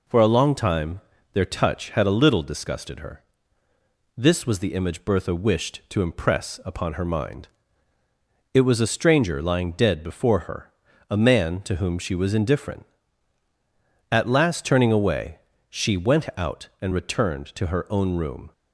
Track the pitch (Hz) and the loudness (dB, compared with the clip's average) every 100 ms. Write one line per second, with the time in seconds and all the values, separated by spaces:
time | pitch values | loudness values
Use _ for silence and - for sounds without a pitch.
0 | _ 120 110 117 143 135 107 80 76 95 | _ 4 6 6 4 2 0 0 -4 -8
1 | _ _ _ 101 92 - 104 - - - | _ _ _ -2 -2 2 0 0 -4 0
2 | 98 104 151 104 71 73 - 67 - 67 | 2 4 4 4 -2 -8 -8 -8 -10 -14
3 | - - _ _ _ _ _ _ _ _ | -14 -16 _ _ _ _ _ _ _ _
4 | _ - 131 170 - 95 98 92 90 80 | _ 2 2 2 -2 -2 -2 -2 -2 -4
5 | - 95 - 85 107 87 - - _ 110 | 0 0 0 -2 0 0 -4 -12 _ -2
6 | 87 - - 78 - - 95 - 87 80 | -2 -2 -2 -2 -4 -12 -12 -6 -6 -4
7 | 87 82 50 65 - _ _ _ _ _ | -4 -4 -6 -12 -18 _ _ _ _ _
8 | _ _ _ _ _ 131 131 113 113 - | _ _ _ _ _ 2 4 2 0 2
9 | 170 156 98 71 85 87 87 82 113 80 | 4 4 2 -2 -2 -2 -2 0 0 0
10 | 80 - 123 95 - - - _ _ _ | -6 -2 0 0 -2 -14 -16 _ _ _
11 | _ 104 117 120 82 90 - 87 92 87 | _ 2 4 4 2 -4 -6 -4 -2 -4
12 | - 90 95 110 104 143 - - - _ | -4 -2 0 0 0 0 -2 -14 -18 _
13 | _ _ _ _ _ _ _ _ _ _ | _ _ _ _ _ _ _ _ _ _
14 | _ 113 101 131 170 - - 131 120 107 | _ 0 2 2 2 -2 0 4 4 4
15 | 101 67 80 - _ _ _ - - 92 | 2 -2 -6 -14 _ _ _ -6 -2 0
16 | 95 156 - - 82 - - _ 98 90 | 2 0 0 -6 -6 -6 -16 _ -4 -4
17 | - - 101 69 71 - 85 87 - 101 | -4 -2 -2 -2 -10 -6 -4 -4 -2 -2
18 | 95 87 76 60 - _ _ | 0 -2 -4 -6 -16 _ _